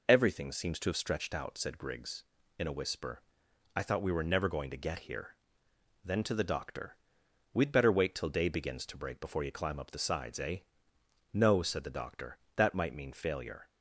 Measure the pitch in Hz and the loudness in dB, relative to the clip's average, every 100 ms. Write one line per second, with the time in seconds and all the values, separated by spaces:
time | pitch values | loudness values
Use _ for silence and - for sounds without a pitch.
0 | - 127 117 82 69 - 87 78 - - | 8 8 8 2 -8 -4 -4 0 -2 -2
1 | - 76 - 78 67 - - - 67 60 | -2 -2 -2 -6 -6 -6 -8 -6 -8 -8
2 | - - _ _ _ - 82 69 67 - | -10 -14 _ _ _ -6 -4 -2 -4 -6
3 | 64 58 _ _ _ _ _ 98 - 101 | -8 -10 _ _ _ _ _ -6 -2 0
4 | 98 85 80 92 92 80 69 71 78 80 | 2 0 2 2 2 0 -4 -4 -4 -6
5 | - 55 - _ _ _ _ _ _ _ | -8 -10 -10 _ _ _ _ _ _ _
6 | 90 98 107 110 92 76 - - - - | -4 -2 0 -2 0 -2 -4 -12 -12 -14
7 | _ _ _ _ _ 117 143 135 117 95 | _ _ _ _ _ 0 4 6 6 6
8 | 92 - 82 73 85 80 71 64 - 65 | 2 0 -2 0 0 0 -4 -8 -10 -10
9 | 69 - - 80 69 - 78 71 67 - | -10 -8 -6 -4 -6 -4 -4 -4 -8 -6
10 | - 80 62 65 69 90 _ _ _ _ | -2 -2 -4 -6 -6 -6 _ _ _ _
11 | _ _ _ 95 110 98 85 80 69 64 | _ _ _ 6 6 6 4 -4 -6 -6
12 | 60 - 62 - _ - 107 92 82 65 | -8 -10 -12 -12 _ 2 2 2 -2 -4
13 | 67 - 85 69 58 - - _ | -10 -6 -4 -4 -6 -12 -18 _